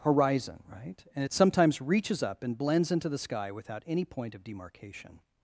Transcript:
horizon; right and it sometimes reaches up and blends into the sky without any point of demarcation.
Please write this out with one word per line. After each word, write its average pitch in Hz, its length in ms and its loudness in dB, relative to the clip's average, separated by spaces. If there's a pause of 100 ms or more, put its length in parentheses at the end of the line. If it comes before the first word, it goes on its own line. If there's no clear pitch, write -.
horizon; 139 640 2
right 131 360 -14 (120)
and 139 80 -2
it 135 80 -6
sometimes 180 500 6
reaches 185 400 0
up 101 220 -6
and 120 140 -4
blends 151 340 2
into 170 160 0
the 143 100 -4
sky 104 340 -6
without 107 340 -10
any 170 180 -2
point 117 300 -8
of 95 100 -18
demarcation. 92 760 -14 (240)